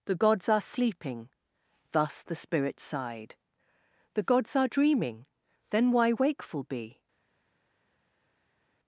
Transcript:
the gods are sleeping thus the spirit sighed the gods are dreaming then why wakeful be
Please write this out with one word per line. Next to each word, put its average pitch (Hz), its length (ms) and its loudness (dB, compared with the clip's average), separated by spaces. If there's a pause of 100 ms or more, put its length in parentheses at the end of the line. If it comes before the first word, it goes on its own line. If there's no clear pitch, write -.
the 190 100 -2
gods 214 340 2
are 214 120 4
sleeping 139 680 -4 (600)
thus 151 320 0
the - 100 -8
spirit 139 460 -4
sighed 120 560 -8 (800)
the 208 80 -2
gods 247 320 0
are 262 120 4
dreaming 226 640 0 (440)
then 240 200 2
why 233 220 4
wakeful 262 500 -2
be 117 400 -10 (1900)